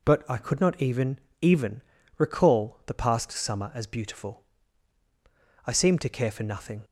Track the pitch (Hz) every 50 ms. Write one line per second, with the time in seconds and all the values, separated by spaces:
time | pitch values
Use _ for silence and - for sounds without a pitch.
0 | _ 147 147 - - - 127 113 - - 147 - 190 180 - - 143 127 123 123
1 | 131 131 139 - _ _ _ _ - 175 180 156 123 101 101 - _ _ _ _
2 | _ _ - - 151 - - - 190 165 123 110 107 117 - _ _ - - -
3 | - 123 117 - - - - - - - 107 101 101 107 - 120 110 101 - 117
4 | 107 - - - - 101 101 - _ _ _ _ _ _ _ _ _ _ _ _
5 | _ _ _ _ _ _ _ _ _ _ _ _ _ - - - - 185 185 160
6 | - 120 - - 123 110 - - 113 104 104 - - - 110 104 107 _